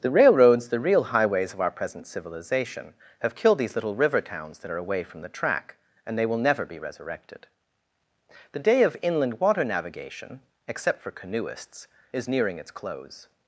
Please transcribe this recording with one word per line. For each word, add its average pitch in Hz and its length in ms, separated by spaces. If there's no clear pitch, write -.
The 127 100
railroads, 127 580
the 120 100
real 160 240
highways 98 500
of 95 80
our 90 80
present 87 380
civilization, 85 880
have - 160
killed 214 240
these 117 160
little 107 200
river 135 240
towns 78 400
that 90 120
are 82 60
away 90 260
from 85 180
the 87 80
track, - 460
and 110 100
they 113 80
will 113 140
never 127 260
be 80 140
resurrected. 78 680
The 143 80
day 220 220
of 185 220
inland 147 360
water 196 240
navigation, 87 760
except - 340
for 95 100
canoeists, - 760
is 120 160
nearing 107 300
its - 120
close. 71 580